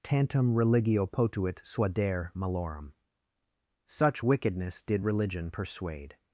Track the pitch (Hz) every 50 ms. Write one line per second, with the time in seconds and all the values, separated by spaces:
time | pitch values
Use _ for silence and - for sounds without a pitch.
0 | - - 143 139 139 131 - 139 127 123 113 117 117 113 117 120 110 113 107 104
1 | 98 92 - - 120 110 - 101 92 92 90 - - - - - 110 95 87 107
2 | 104 98 92 90 85 87 _ 92 95 92 90 87 87 80 78 76 73 71 - _
3 | _ _ _ _ _ _ _ _ _ _ _ _ _ _ _ _ _ - - -
4 | 156 147 139 - 117 120 139 131 - 110 92 90 90 90 - - - - 107 98
5 | 101 107 104 104 107 95 92 87 82 82 - - 95 - - - 92 85 78 71
6 | 71 71 - _ _ _